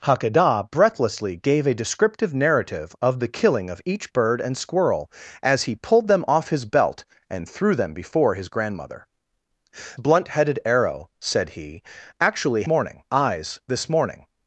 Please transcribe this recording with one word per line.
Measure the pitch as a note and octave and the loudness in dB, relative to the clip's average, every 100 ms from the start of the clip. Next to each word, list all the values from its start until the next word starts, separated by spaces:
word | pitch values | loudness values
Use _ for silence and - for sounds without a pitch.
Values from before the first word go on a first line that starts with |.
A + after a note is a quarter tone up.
Hakadah | - B2+ A#2 A#2 F3 A2 G2 | 2 2 2 4 4 2 -2
breathlessly | D3+ A3 - A2+ - G#2 | 2 2 4 -2 0 -6
gave | F2 C#3 D3 C#3 | -2 0 2 2
a | |
descriptive | A2+ A2 - G#3+ - G3+ | -2 -4 0 0 0 -4
narrative | C3+ D3 C#3+ F#2+ F2 D#2 - | 0 2 2 0 -8 -10 -2
of | B2 B2+ | -2 0
the | A#2 | -4
killing | - A3 B2 F2+ | 2 2 2 -4
of | F2 | -6
each | - G#3 - | -6 -6 -2
bird | - A2 A#2+ | 0 2 0
and | B2 C3 | -2 -6
squirrel | - E3+ E3 E2 C#2+ - - - | -4 0 0 0 -4 -16 -20 -4
as | C3 C3+ - | 0 0 -2
he | |
pulled | A2 - A3+ G#3+ | -6 2 2 4
them | G3 - | 0 2
off | D3+ - | 0 0
his | D3+ | -4
belt | A2 C#3+ E2+ - - _ _ | 0 2 2 -2 -20 _ _
and | F#2 E2+ | -10 -8
threw | - G#3 | -2 0
them | D3 F2+ | 2 -2
before | D#2 - D#3+ C3 | -6 -4 2 2
his | F#2+ F2+ | 0 -4
grandmother. | A2+ G#2+ F#2+ C2+ B1 - _ _ _ _ _ _ - - | -4 -4 -6 -10 -16 -18 _ _ _ _ _ _ -20 -18
"Blunt | - B2+ E3+ E3+ | -4 4 4 4
headed | D3+ D3 C3+ | 0 0 0
arrow," | A2 B2 G2 C#2 E2+ _ | 0 2 2 -4 -14 _
said | - A2+ E2 - | -4 -2 -2 -8
he, | D2+ D#2+ - - - _ | -14 -16 -20 -20 -20 _
"actually | F3+ G#3 D3+ A2+ | -2 0 -2 0
morning | B2+ D#3+ F#2+ - _ | 0 0 -2 -10 _
eyes | C3+ C3+ F2 - - - | 0 0 -2 -8 -14 -6
this | B2 - | -6 -2
morning. | D#3+ A#2 C#2+ _ _ | -2 -2 -6 _ _